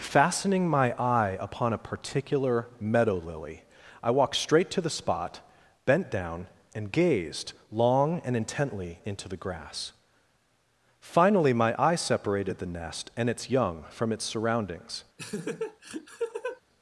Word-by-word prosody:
Fastening 180 +5 +4
my 135 -6 +4
eye 115 -6 +2
upon - - -2
a - - -1
particular 130 -4 -2
meadow 110 -1 +3
lily, 85 -2 -11 0.4
I - - -1
walked - - +4
straight 160 +5 +4
to 195 - 0
the 165 - -2
spot, - - -3 0.5
bent - - +4
down, 90 0 -5 0.3
and 105 -3 -8
gazed 105 - +1 0.2
long 130 +9 +4
and 125 -1 -1
intently 105 - -3
into 105 0 -8
the 95 - -8
grass. 85 -6 -8 1.1
Finally 170 -6 +5
my 115 0 +3
eye 165 - +5
separated 100 -11 -1
the 95 - -8
nest 85 -3 -8
and 115 +1 0
its 115 0 -5
young 95 - +1
from 115 -1 -3
its 110 +1 -2
surroundings. 110 -5 -3
115 Hz, 130 wpm, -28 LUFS, 95-135 Hz, 1.1 s, Finally